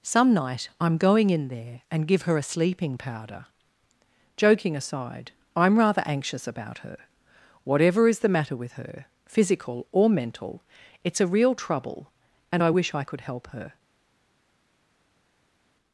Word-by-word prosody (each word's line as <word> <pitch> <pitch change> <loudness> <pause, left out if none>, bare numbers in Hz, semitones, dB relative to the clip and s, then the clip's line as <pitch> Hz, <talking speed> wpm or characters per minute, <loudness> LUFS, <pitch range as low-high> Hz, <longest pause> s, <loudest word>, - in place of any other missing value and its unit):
Some 240 +1 +5
night 130 - -3
I'm 165 0 +1
going 200 +4 +5
in 155 -7 -1
there 120 0 -13
and 155 -2 -2
give 190 -2 +2
her 165 -1 +1
a 150 - -1
sleeping 165 -3 -3
powder. 115 -4 -12 0.9
Joking 210 -5 +4
aside, 135 -2 -9 0.2
I'm 185 +5 +5
rather 210 -4 +4
anxious 140 -2 -5
about - - -11
her. - - -15 0.7
Whatever 175 +11 +4
is 230 -3 +2
the 225 - +2
matter 155 -7 -1
with 120 -1 -11
her, 135 - -15 0.2
physical 180 - -1
or 200 +4 +5
mental, 125 - -4 0.4
it's 175 +2 -2
a 200 - +4
real 225 +8 +3
trouble, - - -7 0.4
and 175 -1 +1
I 165 -1 +4
wish 175 0 +1
I 145 -2 -3
could 145 -1 -12
help 125 0 -11
her." - - -14
165 Hz, 145 wpm, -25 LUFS, 135-195 Hz, 0.9 s, Some